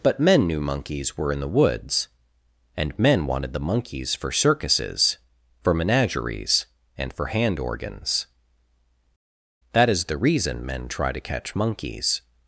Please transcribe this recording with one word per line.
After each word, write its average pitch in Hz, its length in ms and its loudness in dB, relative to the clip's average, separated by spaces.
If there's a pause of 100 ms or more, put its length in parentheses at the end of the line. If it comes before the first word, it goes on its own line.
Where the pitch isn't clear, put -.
But 135 160 4
men 156 280 6
knew 78 140 0
monkeys 71 560 -4
were 73 140 0
in 71 80 -2
the 69 80 -4
woods, 82 600 0 (680)
and 76 220 -4
men 107 300 2
wanted 65 260 -4
the 69 80 -4
monkeys 73 560 -4
for - 160 -6
circuses, - 880 0 (440)
for 87 120 4
menageries 82 920 0 (320)
and 67 140 -4
for 73 160 -4
hand 107 320 0
organs. 60 680 -4 (1500)
That 117 160 6
is 90 160 0
the 76 120 -4
reason 73 480 0
men 64 220 -6
try 65 240 -2
to 64 80 -6
catch - 360 -8
monkeys. 110 680 -2 (240)